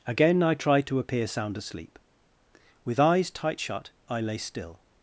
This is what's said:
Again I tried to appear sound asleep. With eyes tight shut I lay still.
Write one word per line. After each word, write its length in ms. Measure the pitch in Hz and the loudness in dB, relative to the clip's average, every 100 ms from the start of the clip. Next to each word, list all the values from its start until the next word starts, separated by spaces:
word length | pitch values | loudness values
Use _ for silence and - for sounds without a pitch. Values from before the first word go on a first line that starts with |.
| - | -4
Again 340 | 117 156 180 | 2 4 6
I 140 | 165 | 2
tried 320 | 151 147 139 139 | 2 4 2 2
to 100 | 135 | -4
appear 300 | 127 123 110 | -2 -4 -2
sound 300 | - 107 101 | -4 -6 -6
asleep. 420 | - 85 82 - _ _ _ _ _ _ _ _ | -10 -12 -14 -20 _ _ _ _ _ _ _ _
With 160 | - 120 | -4 2
eyes 300 | 151 180 180 | 4 4 0
tight 320 | - 156 - | -4 -4 -4
shut 320 | - 101 - _ _ | -6 -8 -10 _ _
I 120 | 120 | -4
lay 160 | 110 110 | -4 -6
still. 440 | - 110 85 85 _ _ | -8 -10 -12 -16 _ _